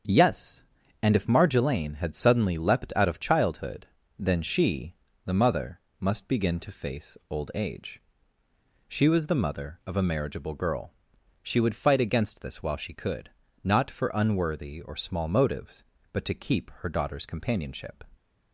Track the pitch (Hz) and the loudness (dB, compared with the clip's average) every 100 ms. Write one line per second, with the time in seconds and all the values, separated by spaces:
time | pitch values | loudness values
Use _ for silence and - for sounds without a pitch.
0 | - 104 175 - - - _ _ _ _ | 4 6 6 4 -12 -14 _ _ _ _
1 | 107 104 - 127 175 127 135 110 76 73 | 4 4 4 4 4 4 2 -2 -4 -4
2 | 82 - 120 120 101 82 85 87 - - | -6 2 4 6 2 2 2 2 2 2
3 | 95 80 - 165 101 78 60 50 - _ | 2 0 0 2 2 -2 -8 -10 -16 _
4 | _ - 92 87 82 - 151 71 82 _ | _ -4 0 2 0 0 2 0 -8 _
5 | _ _ - 92 123 82 62 - _ _ | _ _ -2 2 4 2 -6 -12 _ _
6 | 92 104 _ 127 92 87 - - 71 69 | -2 -2 _ 0 0 -2 -6 -8 -8 -8
7 | - - _ 76 73 98 98 - - - | -12 -20 _ -6 -4 -4 -6 -6 -14 -18
8 | _ _ _ _ _ _ _ _ _ - | _ _ _ _ _ _ _ _ _ 2
9 | 147 165 151 160 80 73 71 80 - 95 | 4 4 2 0 0 -2 -10 -10 -4 0
10 | 92 78 73 80 76 76 87 69 - _ | 2 0 -4 -6 -8 -4 -2 -2 -8 _
11 | _ _ _ _ - 123 113 110 147 135 | _ _ _ _ -4 0 0 2 2 4
12 | 113 120 107 - 69 - 78 73 - - | 2 0 -2 -6 -12 -8 -6 -6 -8 -8
13 | 104 73 - _ _ _ 92 107 135 - | -6 -6 -10 _ _ _ 0 0 0 -4
14 | 131 107 110 98 82 76 73 78 - 71 | -4 0 0 0 -2 -4 -10 -12 -10 -8
15 | - 87 80 104 135 - - - _ _ | -4 -4 0 2 2 -2 -10 -20 _ _
16 | _ 104 - 90 - 107 - - 90 80 | _ -8 -6 -8 -2 -2 -2 -10 -6 -4
17 | 71 69 - 80 - 110 71 - - - | -4 -6 -8 -6 -4 -4 -4 -10 -14 -16
18 | - - _ _ _ | -20 -20 _ _ _